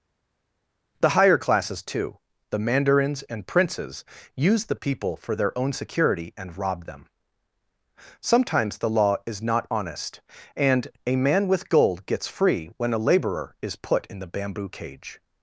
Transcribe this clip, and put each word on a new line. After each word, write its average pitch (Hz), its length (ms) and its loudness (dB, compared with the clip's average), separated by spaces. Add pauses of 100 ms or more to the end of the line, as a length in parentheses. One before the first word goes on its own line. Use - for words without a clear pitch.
(1000)
The 156 80 4
higher 185 280 6
classes 107 440 0
too, - 380 -6 (320)
the 107 80 -2
mandarins 139 640 2
and 107 220 -8
princes, 90 600 -2 (280)
use 202 340 0
the - 120 -4
people 101 380 -4
for - 180 -6
their 101 220 -2
own 131 160 -2
security 101 640 -2
and 92 200 -10
rob 92 280 -4
them. 71 240 -16 (1120)
Sometimes 151 560 2
the 113 120 -2
law 104 360 4
is 101 160 -8
not 117 280 0
honest, 95 520 -6 (340)
and 135 320 2 (180)
a 131 120 0
man 170 320 2
with 185 180 0
gold 110 380 4
gets - 220 -2
free 113 500 0
when 120 160 -2
a 110 100 -2
laborer 110 580 0
is 101 140 -6
put - 320 -2
in 98 140 -12
the 92 80 -10
bamboo 98 400 -6
cage." - 520 -14 (240)